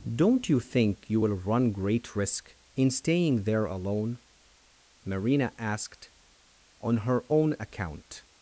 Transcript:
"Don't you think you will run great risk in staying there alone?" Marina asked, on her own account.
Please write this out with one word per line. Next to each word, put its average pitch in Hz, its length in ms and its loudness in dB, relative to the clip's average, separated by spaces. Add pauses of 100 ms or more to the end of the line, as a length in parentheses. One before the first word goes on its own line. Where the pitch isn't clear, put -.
"Don't 175 460 2
you 139 100 4
think 113 500 0
you 110 120 2
will 107 140 2
run 107 380 2
great 101 440 -2
risk - 400 -4 (200)
in 131 140 4
staying 156 540 0
there 110 200 2
alone?" 101 540 -4 (880)
Marina 113 540 0
asked, - 520 -8 (720)
on 113 180 0
her 117 300 0
own 156 300 2
account. - 640 -10 (180)